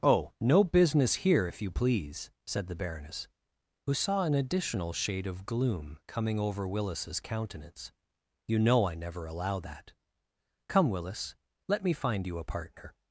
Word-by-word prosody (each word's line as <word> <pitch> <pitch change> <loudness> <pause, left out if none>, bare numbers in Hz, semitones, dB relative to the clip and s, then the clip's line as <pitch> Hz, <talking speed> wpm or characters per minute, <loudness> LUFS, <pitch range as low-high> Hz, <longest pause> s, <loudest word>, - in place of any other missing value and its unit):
"Oh, - - +5
no 145 - +7
business 165 - +5
here, 180 - +4
if 85 +3 -8
you 95 -3 -3
please!" 110 -13 -1
said 100 -3 -3
the 90 - -6
Baroness, 80 -4 -6 0.6
who 140 - +1
saw 195 +6 +2
an 155 -4 +1
additional 130 - 0
shade 95 -1 -1
of 95 0 -7
gloom 100 - -2
coming 110 -2 -2
over 100 -2 -2
Willis's 100 -3 -3
countenance; 110 -9 -8 0.5
"you 110 0 +2
know 115 -1 +6
I 85 - -4
never 85 0 -8
allow 90 +4 -3
that. - - -13 0.7
Come, 185 - +5
Willis, 90 +2 -5 0.3
let 200 0 +1
me 180 -3 +3
find 115 - -2
you 85 -2 -5
a 85 - -6
partner." - - -9
105 Hz, 160 wpm, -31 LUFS, 90-130 Hz, 0.7 s, no